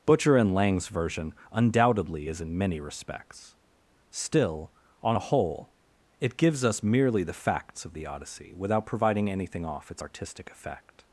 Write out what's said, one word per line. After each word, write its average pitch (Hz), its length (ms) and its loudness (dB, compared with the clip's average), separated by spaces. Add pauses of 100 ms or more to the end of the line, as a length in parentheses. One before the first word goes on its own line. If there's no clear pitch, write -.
Butcher 147 320 6
and 107 160 4
Lang's 95 340 2
version 82 460 -4 (180)
undoubtedly 110 760 2
is 80 140 -6
in 82 160 -6
many 90 240 0
respects, - 760 -14 (560)
still, 85 640 -2 (280)
on 113 140 2
a 110 60 2
whole, - 560 -2 (440)
it 127 200 -4
gives 151 260 2
us 110 180 0
merely 113 400 4
the 85 120 -4
facts - 500 -4
of 80 80 -14
the 80 140 -12
Odyssey - 480 -14
without 104 320 -2
providing 104 420 0
anything 90 380 -6
off 73 240 -10
its - 120 -12
artistic - 520 -14
effect. - 500 -16 (100)